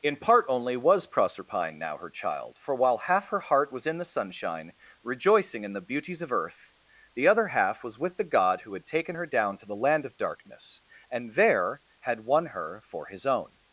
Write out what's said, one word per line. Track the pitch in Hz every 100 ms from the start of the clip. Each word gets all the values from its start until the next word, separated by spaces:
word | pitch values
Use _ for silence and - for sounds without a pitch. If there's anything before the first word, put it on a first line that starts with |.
In | 147 143
part | - 233 135
only | 127 123 123
was | 143 196
Proserpine | - - 95 - 92 101 82 78
now | 80 73
her | 82
child, | - 92 71 58 -
for | -
while | 131 127 113
half | - 185 196
her | 202
heart | - 139 143
was | 131
in | 156 165
the |
sunshine, | 175 139 98 90 95 82 80 _ - -
rejoicing | 117 127 185 214 - 117
in | 104
the | 101 90
beauties | 139 160 165
of | 160
earth, | 110 80 - - _ _ - _
the | 120 151
other | 220 208
half | 127 98 110
was | 123 110
with | 175 180
the |
god | 180 131 92 92
who | 110
had | 95 -
taken | 160 165
her | 170 170
down | 127 104 98
to |
the | 104
Land | 101 131 156
of | 135 _
Darkness | 92 73 - - - - _ - _
and | 120 120
there | 120 220 117 90 143 _ _
had | 131 113
won | 110 151 139
her | 95 80 104
for | _ 82 71
his | 95 135
own. | 123 78 _ _